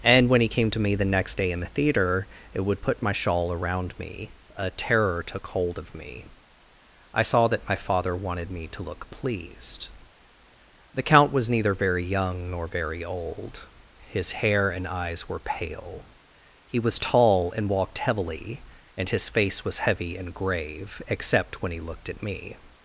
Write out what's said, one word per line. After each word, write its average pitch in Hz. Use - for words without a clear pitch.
And 123
when 123
he 113
came 110
to -
me 101
the 101
next 95
day 92
in 87
the 87
theater 95
it -
would 98
put -
my 104
shawl 87
around 87
me, 90
a 95
terror 98
took -
hold 87
of -
me; 71
I 110
saw 117
that 117
my 98
father 92
wanted 90
me 82
to -
look 80
pleased. -
The 127
Count 147
was 127
neither 107
very 90
young 90
nor 85
very 82
old; 87
his -
hair 101
and 92
eyes 85
were 85
pale; -
he 120
was 113
tall 98
and 104
walked 95
heavily, 92
and 92
his -
face 101
was -
heavy 90
and 90
grave 80
except -
when 92
he 82
looked 82
at -
me. -